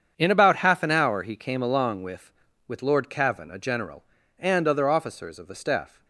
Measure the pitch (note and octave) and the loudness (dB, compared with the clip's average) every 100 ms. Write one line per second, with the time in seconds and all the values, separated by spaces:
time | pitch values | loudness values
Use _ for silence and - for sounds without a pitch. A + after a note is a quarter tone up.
0 | _ - E3 G3+ G3 - F#3 F3 D#3 D#3+ | _ -2 2 6 6 6 2 2 0 2
1 | C#3 G2+ F#2 G#2 - B2+ B2 C3+ B2 G2 | 2 0 -6 -8 -6 -4 0 0 0 -4
2 | F#2 F#2 - _ _ _ - A#2 C3 C#3+ | -8 -12 -16 _ _ _ -14 -6 0 0
3 | B2 - C3+ G2+ D#2+ F#2 C3 A#2+ F#2 D2 | -2 -2 -2 -2 -12 -10 -6 -4 -6 -12
4 | _ _ _ _ F#3 F#3 D#3 C#3+ C#3 D#3+ | _ _ _ _ -2 2 2 2 2 0
5 | C3+ - F2 D#2+ E2 - - A#2+ C#2+ _ | -2 -12 -14 -14 -16 -10 -4 -4 -4 _